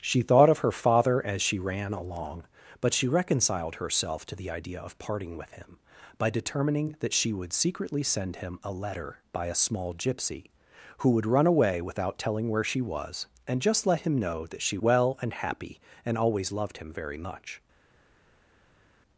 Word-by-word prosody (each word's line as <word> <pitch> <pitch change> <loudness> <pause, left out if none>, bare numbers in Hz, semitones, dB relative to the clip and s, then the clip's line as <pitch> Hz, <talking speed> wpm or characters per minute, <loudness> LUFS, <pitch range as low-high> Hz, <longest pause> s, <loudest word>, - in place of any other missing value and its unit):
She 125 -2 +2
thought 135 +6 +9
of 155 - +5
her - - +2
father 125 +2 +4
as 100 -1 -2
she 105 - +2
ran 95 +2 -4
along, 85 -4 -9 0.4
but 125 - +2
she 130 - +3
reconciled 125 - +2
herself - - -1
to - - -10
the - - -10
idea - - -8
of - - -14
parting 95 -6 -7
with 75 - -13
him, - - -20 0.4
by 110 - +1
determining 145 +6 -1
that - - -3
she 115 - +4
would 90 -4 -7
secretly 175 -4 0
send 95 -10 -1
him 90 -1 -9
a 100 - -6
letter 95 -2 -8
by 85 - -4
a 85 - -5
small 90 -6 +1
gypsy, 125 +10 -3 0.5
who 130 - +4
would 110 -2 +2
run 135 +8 +5
away 125 - +4
without 95 +2 -5
telling 110 +1 -2
where 110 0 0
she 130 +4 -1
was, 115 -5 -6 0.2
and 125 0 -2
just 215 0 +3
let 175 -4 +3
him 155 -4 0
know 85 -8 -3
that - - -12
she - - 0
well 125 +3 +4
and 120 -3 -3
happy, - - -7 0.2
and 115 -1 -2
always 105 -4 +1
loved 105 -2 -5
him 80 -1 -13
very 75 -2 -8
much. 85 +1 -11
110 Hz, 185 wpm, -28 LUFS, 90-130 Hz, 0.5 s, thought